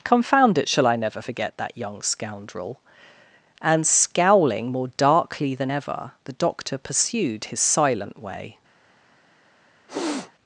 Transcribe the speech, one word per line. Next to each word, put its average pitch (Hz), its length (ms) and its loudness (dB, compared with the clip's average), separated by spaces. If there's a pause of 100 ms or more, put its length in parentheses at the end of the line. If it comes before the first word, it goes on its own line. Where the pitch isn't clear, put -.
Confound 247 540 4
it, 127 100 0
shall 135 200 2
I 117 80 4
never 110 260 -4
forget 110 380 -8
that - 200 -8
young 104 260 -10
scoundrel!" 104 760 -8 (800)
And, 160 240 2
scowling 156 840 2
more 127 160 -4 (100)
darkly 139 580 2
than 131 180 -4
ever, 139 420 -6 (140)
the 139 80 -12
doctor - 420 -2
pursued 139 720 -4
his - 160 -6
silent 120 580 0
way. 98 380 -12 (1900)